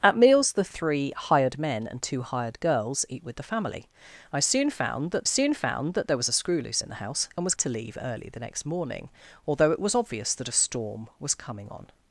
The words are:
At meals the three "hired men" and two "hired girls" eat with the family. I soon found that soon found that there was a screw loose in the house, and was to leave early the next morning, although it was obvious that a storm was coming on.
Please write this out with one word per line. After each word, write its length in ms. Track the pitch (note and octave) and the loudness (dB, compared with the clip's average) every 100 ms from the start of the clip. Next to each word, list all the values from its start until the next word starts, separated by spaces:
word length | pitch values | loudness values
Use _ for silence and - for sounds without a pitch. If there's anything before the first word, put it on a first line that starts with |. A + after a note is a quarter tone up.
At 140 | G3 A3+ | 6 8
meals 360 | A#3+ C#4 C4+ | 8 8 4
the 100 | - | 0
three 500 | F#3+ - D#3+ D3 C#3 | -2 -2 0 0 -2
"hired 440 | - - D3+ C3 C3 | -6 4 4 4 0
men" 260 | D#3 A2 | -4 -2
and 160 | A2+ B2 | -6 -8
two 220 | - C3 | -4 -4
"hired 360 | A#2+ B2+ A#2 - | -4 -4 -4 -2
girls" 460 | E3 C3 A2 C#3 - | 2 2 0 -4 -4
eat 160 | B2+ | -6
with 120 | - | -10
the 80 | - | -12
family. 420 | - A3+ D#3+ F2+ - _ - - - | -6 -4 -4 -8 -14 _ -20 -20 -6
I 60 | C#3 | -2
soon 320 | - C4 C#4+ | 2 2 2
found 400 | - A#2+ A#2+ D#3+ | 0 -4 -2 -2
that 160 | - | -2
soon 320 | - - C#4+ | 0 2 2
found 400 | D4 B2+ A#2+ D3 | 2 -2 -2 -2
that 160 | F#3 - | -2 0
there 80 | C3+ | 0
was 100 | B2 | 2
a 60 | |
screw 280 | - - E3+ | 0 0 -2
loose 220 | A2+ - | 0 -4
in 80 | - | -6
the 60 | |
house, 340 | G2+ G#2 - - - | -10 -6 -4 -4 -4
and 80 | |
was 80 | F3+ - | -2 0
to 100 | C#3 | -2
leave 260 | A2+ - - | -2 -6 -8
early 260 | B2+ A2+ - | -8 -8 -10
the 100 | A#2+ | -12
next 260 | A#2 - D3 | -10 -8 -6
morning, 420 | F3 D3 - - - - - - | -4 -4 -8 -12 -20 -20 -10 -4
although 240 | C#3+ D#3 | 4 4
it 80 | D#3+ | 4
was 160 | G3 B3 | 2 0
obvious 380 | A3+ A2 G2+ | 0 -6 -6
that 160 | - B2 | -6 -2
a 80 | - | 0
storm 500 | - B2 G#2+ A2 A2 _ | 0 -2 -6 -8 -12 _
was 140 | C#3+ | -6
coming 360 | - - G#2 G#2 | -6 -6 -12 -12
on. 160 | - - _ _ | -16 -18 _ _